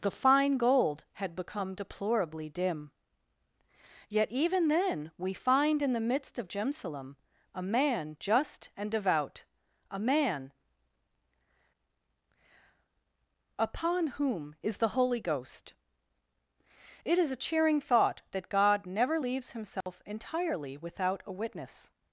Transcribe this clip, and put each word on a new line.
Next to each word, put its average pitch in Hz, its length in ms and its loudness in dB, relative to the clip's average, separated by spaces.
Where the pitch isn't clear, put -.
The 196 100 0
fine 277 460 4
gold 233 560 2
had 175 220 -6
become 185 400 -4
deplorably 175 760 -2
dim. 156 420 -2
Yet 208 220 0
even 320 360 2
then 294 500 0
we 185 160 -2
find 285 480 2
in 269 120 2
the 233 80 0
midst 247 380 -2
of 196 80 -8
Jemsalem 156 720 -6
a 185 80 -6
man 190 580 0
just - 560 -2
and 208 160 -6
devout,'', 175 540 0
a 196 80 -6
man" 214 540 0
upon 330 480 0
whom 175 460 -2
is 220 140 -2
the 208 180 0
Holy 254 240 2
Ghost." 143 560 -6
It 330 140 2
is 330 140 2
a 262 100 -4
cheering 311 400 2
thought 190 480 4
that 190 180 -6
God 202 380 2
never 233 340 0
leaves 254 340 -4
Himself 208 540 -8
entirely 208 680 -4
without 185 500 -4
a 208 60 -10
witness. 185 600 -8